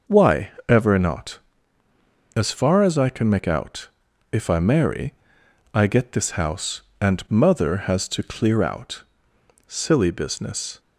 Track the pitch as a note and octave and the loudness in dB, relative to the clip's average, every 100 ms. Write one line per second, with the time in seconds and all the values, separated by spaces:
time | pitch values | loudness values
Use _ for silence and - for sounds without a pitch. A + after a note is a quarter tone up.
0 | _ G#3 D#3 D2 G2+ - - A#2 G#2 G2 | _ 4 4 2 -4 -14 2 4 4 2
1 | F2+ C#2 - - _ _ _ _ _ _ | 2 -4 -12 -20 _ _ _ _ _ _
2 | _ _ _ - G2+ - C3 F#3+ G3 D3+ | _ _ _ -4 -4 0 2 4 2 2
3 | C3 - A2+ G2 - D#2 G1+ - - _ | -2 0 0 2 0 -4 -4 -14 -18 _
4 | _ _ _ A2 - E2+ F2+ D#3 A2 - | _ _ _ -4 0 0 2 2 0 -2
5 | C3+ _ _ _ _ _ _ A2 G2+ A#2+ | -10 _ _ _ _ _ _ 0 2 2
6 | B2+ G#2+ - - D#2 D#2+ - - _ _ | 0 -6 -4 -4 -4 -4 -10 -12 _ _
7 | G2+ F#2 - G#2+ E3+ F3+ D#2 F#2+ - F#2+ | 0 0 0 2 2 2 0 -2 -2 -4
8 | - - - - A2 A2 D#2 G1+ - - | -4 -8 -8 -2 0 2 -2 -4 -14 -18
9 | - _ _ _ _ _ _ - - D#3 | -18 _ _ _ _ _ _ -12 0 2
10 | F2+ - C#2+ - - - - - _ | 2 -2 -8 -8 -10 -10 -12 -16 _